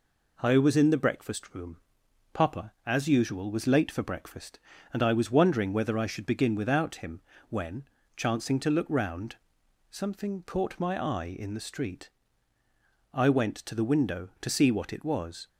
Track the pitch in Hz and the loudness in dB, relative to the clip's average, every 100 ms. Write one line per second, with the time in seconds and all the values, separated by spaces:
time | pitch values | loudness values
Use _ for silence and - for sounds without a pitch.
0 | _ _ _ _ 120 135 143 147 151 156 | _ _ _ _ 4 6 6 6 6 6
1 | 120 - - 107 - 95 87 85 _ _ | 2 0 -8 -10 -10 -12 -12 -14 _ _
2 | _ _ _ - 156 98 110 _ - 127 | _ _ _ 0 0 0 -12 _ -2 -2
3 | 143 131 113 95 101 110 127 139 - - | 4 4 4 -2 -4 -2 4 4 2 -4
4 | 98 90 - - - - _ - - 113 | -6 -8 -10 -18 -18 -20 _ -20 -8 0
5 | 117 117 107 131 180 127 98 104 110 110 | 2 2 4 6 6 4 0 0 0 -2
6 | 113 - 107 113 127 104 107 143 165 - | -2 -6 -4 0 2 2 0 0 -2 -8
7 | 85 82 _ - _ 110 82 107 139 _ | -12 -12 _ -20 _ -6 -6 -10 -14 _
8 | _ - 120 113 - 135 156 151 - 147 | _ -4 -2 -2 -2 0 2 0 0 -2
9 | 95 85 113 - _ _ _ _ _ - | -2 -6 -10 -12 _ _ _ _ _ -8
10 | 202 196 202 196 - 190 190 - 180 190 | -6 -4 -6 -8 -6 -4 -4 -4 -4 -2
11 | 156 101 85 92 101 104 - - 117 92 | -2 -4 -6 -8 -8 -8 -8 -6 -6 -6
12 | - _ _ _ _ _ _ _ _ _ | -18 _ _ _ _ _ _ _ _ _
13 | _ - 131 131 107 - - 113 110 151 | _ 2 4 4 0 -4 -8 -4 0 2
14 | 113 90 92 _ - - 139 104 82 - | 0 -4 -10 _ -6 4 4 4 -4 -8
15 | 151 135 85 - - | -4 -4 -6 -12 -18